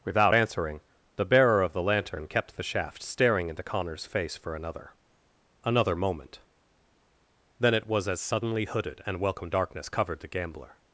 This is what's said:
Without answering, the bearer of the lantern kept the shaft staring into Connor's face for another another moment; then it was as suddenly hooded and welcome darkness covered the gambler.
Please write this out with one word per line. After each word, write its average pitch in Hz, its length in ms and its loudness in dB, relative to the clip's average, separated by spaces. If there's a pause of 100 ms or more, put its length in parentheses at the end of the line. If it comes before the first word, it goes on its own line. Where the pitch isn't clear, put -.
Without 101 320 4
answering, 87 480 0 (360)
the 101 80 0
bearer 117 360 6
of 87 120 2
the 90 100 -2
lantern 95 440 -2
kept - 300 -4
the 92 80 -8
shaft - 380 -6
staring 104 480 2
into 80 140 -8
Connor's 87 420 -6
face 87 300 -4
for 82 200 -8
another 78 380 -10 (720)
another 113 340 2
moment; 87 420 -4 (1200)
then 117 140 6
it 110 140 0
was 104 200 0
as 90 140 -2
suddenly 110 440 -2
hooded 98 420 -6
and 95 140 -4
welcome 95 280 -2
darkness 92 400 -2
covered 87 300 -4
the - 80 -14
gambler. 80 480 -10 (180)